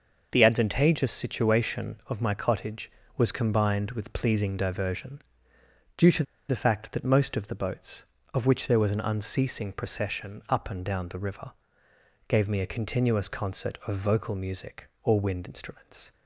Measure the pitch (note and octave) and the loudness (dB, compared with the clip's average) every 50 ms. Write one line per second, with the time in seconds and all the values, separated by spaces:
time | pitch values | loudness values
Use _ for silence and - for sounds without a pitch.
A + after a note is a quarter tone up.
0 | _ _ _ _ _ _ - B2+ A2 A2+ A2 B2 A2+ G#2 - - C#3 E3 D#3+ - | _ _ _ _ _ _ 6 8 8 8 8 4 0 0 2 4 4 4 4 2
1 | C#3+ B2 - - - A#2 - - A#2+ A2 A2 A#2 A2+ - - - G#2 G#2+ G#2+ - | 0 -2 0 -2 -4 -6 -2 0 2 4 4 2 2 -2 -6 -6 -6 -8 -8 -12
2 | _ - A#2+ G2+ A#2 G#2+ G2+ - - - A2 - - A2+ G#2+ - - - _ _ | _ -8 -4 -2 0 -2 -2 0 0 0 0 0 -2 -10 -10 -10 -14 -16 _ _
3 | _ _ _ - A#2+ - - - A#2+ A2 G#2 A2 G#2+ G#2 G2+ G2+ G#2 G#2 A#2+ A#2 | _ _ _ 0 2 2 2 0 0 2 2 2 2 2 2 0 -2 -4 -6 -8
4 | G2+ - _ - - A#2 A2 G#2 G#2 G2 G2 F#2+ G2 F#2+ F2+ G2 F#2+ F#2 F#2 - | -8 -6 _ -2 0 0 2 2 0 -2 0 -2 -2 -2 -2 -2 -2 -2 -2 -4
5 | - B2 C#3 D3 _ _ _ _ _ _ _ _ _ _ _ _ _ _ _ - | -8 -12 -14 -16 _ _ _ _ _ _ _ _ _ _ _ _ _ _ _ 6
6 | E3 F3 - - C#3+ _ _ _ _ - C3 - - A#2+ G#2+ G#2+ - - - - | 6 6 6 6 -2 _ _ _ _ -4 -4 2 2 2 2 2 -4 -8 -8 -6
7 | - B2+ C3 C#3 C3+ - - B2 G#2+ - A2+ G2+ G2 F#2 F#2+ - - - - - | 0 2 4 4 2 2 -2 -4 -4 -4 -6 -4 -4 -4 -4 -6 -10 -12 -12 -12
8 | - _ _ _ _ _ - C3+ A2+ C3 C3 - - - B2 A2 G#2+ G2+ G2+ G#2 | -14 _ _ _ _ _ -4 0 2 2 2 2 2 2 4 4 4 2 2 0
9 | F#2 G#2+ G#2+ G#2+ G2 - - - C3+ B2+ - - A2 G2 - - - - - - | 0 0 -2 -2 -2 -2 0 0 0 0 0 -2 -2 -4 -6 -6 -2 -2 -2 -2
10 | G#2+ G2+ - - - G2+ G2+ - - - B2+ B2 - - G2 F#2 F2+ G2+ G2 F#2 | -2 -4 -4 -8 -8 -10 -14 -14 -2 -2 -2 -2 -2 -6 -6 -4 -4 -2 -2 -4
11 | F2+ F2+ - F#2 G2 G2 F#2+ - - B2+ - _ _ _ _ _ _ _ _ _ | -4 -6 -8 -6 -6 -6 -6 -8 -14 -16 -16 _ _ _ _ _ _ _ _ _
12 | _ _ _ _ _ _ - A2 G2+ G2+ G#2+ G2 F#2 - - A#2+ A2 - - B2 | _ _ _ _ _ _ 2 2 2 2 -2 -2 -2 -4 -4 -6 -4 -2 0 2
13 | B2 A#2+ A2+ G#2 F#2+ - - - G#2 F#2+ F#2+ - - G2+ - - - - G#2 F#2+ | 2 2 2 2 0 -2 -4 -4 -4 -4 -4 -4 -4 -4 -6 -6 -6 -6 -4 -2
14 | G2 G#2+ G#2 A2 - - G#2 F#2+ F#2+ F#2+ F#2 - - - - - - _ _ _ | 0 2 0 0 0 -4 -6 -4 -4 -4 -4 -6 -6 -10 -16 -18 -20 _ _ _
15 | _ - A2 G#2 G2 G2 F#2 F2+ F2+ - - - - - - - - _ - - | _ 2 2 2 2 0 -2 -4 -6 -10 -12 -12 -14 -14 -16 -18 -20 _ -10 -10
16 | - - _ _ _ | -10 -10 _ _ _